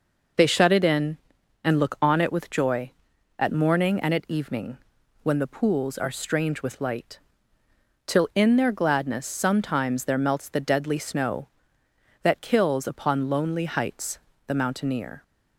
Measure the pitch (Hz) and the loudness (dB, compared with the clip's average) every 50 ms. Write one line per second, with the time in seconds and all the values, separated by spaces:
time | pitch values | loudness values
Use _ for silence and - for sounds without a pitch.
0 | _ _ _ _ _ _ _ - 170 151 - - 180 175 196 196 180 165 151 147 | _ _ _ _ _ _ _ 2 4 4 6 4 4 6 6 4 4 2 2 2
1 | 151 151 156 - _ _ _ _ _ _ _ _ - 160 160 147 147 139 - _ | 0 -2 -4 -8 _ _ _ _ _ _ _ _ 0 2 4 4 2 0 2 _
2 | 151 147 151 160 170 - - 170 - - - - 139 131 123 120 123 123 _ _ | 4 4 4 4 2 0 0 -4 -6 -4 -2 0 0 0 0 -2 -4 -10 _ _
3 | _ _ _ _ _ _ _ - 135 - - 156 156 156 165 175 180 185 196 - | _ _ _ _ _ _ _ -2 -2 0 2 2 2 2 4 2 2 2 0 0
4 | - 156 165 165 - - 165 156 143 - 135 117 98 - 127 - _ _ _ _ | 0 0 -2 -2 -2 -4 -4 -4 -4 -4 -6 -8 -6 -10 -14 -16 _ _ _ _
5 | _ _ _ _ _ 156 147 147 139 - - - - 220 180 139 131 135 135 - | _ _ _ _ _ -2 0 0 -2 -4 -4 -2 0 2 2 0 -2 -4 -4 -6
6 | - 135 - - - - - 151 160 156 151 - - 127 - - 139 127 117 117 | -6 -6 -6 -8 -4 -2 -2 0 0 -2 -2 -4 -6 -8 -6 -4 -4 -4 -4 -6
7 | - _ - - _ _ _ _ _ _ _ _ _ _ _ _ _ _ _ _ | -10 _ -20 -20 _ _ _ _ _ _ _ _ _ _ _ _ _ _ _ _
8 | _ - - 185 165 - _ 196 208 226 240 247 262 254 208 - 170 156 143 139 | _ 0 2 2 2 2 _ 2 2 4 4 4 2 0 0 0 0 2 2 0
9 | 135 139 113 123 - - - - - 185 196 208 202 - 165 139 131 127 127 127 | 0 -2 -6 -6 -6 -8 -8 -2 0 0 0 0 0 0 0 0 0 0 -2 -4
10 | - - 135 131 139 139 139 143 - - - 151 139 - 139 143 143 151 151 147 | -2 -2 -2 0 0 0 -2 -2 -6 -6 -6 -4 0 0 0 0 0 -2 -4 -4
11 | - - - 143 135 120 95 - 147 _ _ _ _ _ _ _ _ _ _ _ | -6 -6 -4 -2 -2 -2 -4 -6 -8 _ _ _ _ _ _ _ _ _ _ _
12 | _ _ _ _ - 240 - _ - - 240 226 196 156 139 131 - - - - | _ _ _ _ 0 0 0 _ -2 0 2 2 2 2 0 -2 -2 -6 -10 -2
13 | - 151 143 139 135 135 139 143 156 160 165 170 170 160 - 147 120 - _ - | -2 0 0 0 0 0 0 0 0 -2 -2 -4 -4 -4 -4 -4 -4 -4 _ -10
14 | - - - - _ _ _ _ _ - 143 139 127 127 127 - - 135 131 120 | -10 -10 -10 -12 _ _ _ _ _ -4 -2 -2 -2 -2 -4 -4 -4 -4 -4 -4
15 | 90 62 - - _ _ _ _ _ _ _ | -6 -10 -14 -18 _ _ _ _ _ _ _